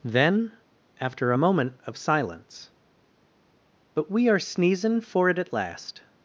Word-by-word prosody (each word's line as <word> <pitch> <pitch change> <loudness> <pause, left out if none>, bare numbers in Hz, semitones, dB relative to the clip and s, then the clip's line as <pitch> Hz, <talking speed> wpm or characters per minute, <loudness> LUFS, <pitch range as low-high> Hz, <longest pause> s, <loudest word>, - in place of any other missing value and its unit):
Then, 165 - +2 0.5
after 130 -1 -1
a - - +4
moment 155 -4 +2
of - - -10
silence: 145 - -3 1.3
"But 155 +4 -2
we 230 +3 +3
are 205 -3 +5
sneezin 195 +7 +1
for 185 -5 +1
it 180 - +1
at 180 - -4
last. - - -6
180 Hz, 135 wpm, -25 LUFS, 130-200 Hz, 1.3 s, are